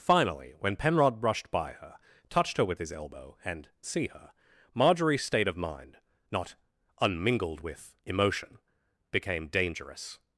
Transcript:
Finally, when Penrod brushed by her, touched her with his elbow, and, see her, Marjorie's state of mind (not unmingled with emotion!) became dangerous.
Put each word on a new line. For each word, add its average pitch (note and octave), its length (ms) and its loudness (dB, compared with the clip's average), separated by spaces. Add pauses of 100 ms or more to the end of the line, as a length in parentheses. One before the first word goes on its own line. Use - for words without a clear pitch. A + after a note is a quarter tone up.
Finally, F2 560 2
when G2 180 -2
Penrod C#3+ 460 4
brushed A2+ 300 0
by D#2 220 -2
her, - 200 -18 (340)
touched - 300 0
her B2+ 80 4
with F2+ 140 -4
his E2 120 -6
elbow, C#2 540 -12
and, E2 240 -8 (140)
see - 240 -4
her, - 240 -16 (420)
Marjorie's D#3 500 4
state G#2+ 240 2
of F2+ 80 -2
mind D#2+ 420 -8 (340)
(not F2+ 240 -4 (440)
unmingled F#2+ 640 0
with - 340 -12 (100)
emotion!) G2 520 0 (540)
became F2 360 -2
dangerous. E2 680 -4 (200)